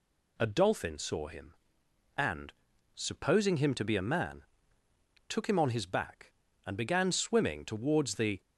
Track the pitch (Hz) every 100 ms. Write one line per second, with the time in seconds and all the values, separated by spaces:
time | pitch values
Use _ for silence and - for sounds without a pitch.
0 | _ _ _ - 110 104 202 220 85 76
1 | - 90 76 76 65 - _ _ _ _
2 | _ - 143 78 69 _ _ _ _ -
3 | - - - 190 202 165 143 123 107 104
4 | 98 165 87 71 - _ _ _ _ _
5 | _ _ _ - - 190 139 117 92 117
6 | 78 - - _ _ _ - 98 113 175
7 | 185 - - 226 123 73 73 107 131 156
8 | 135 - 110 98 _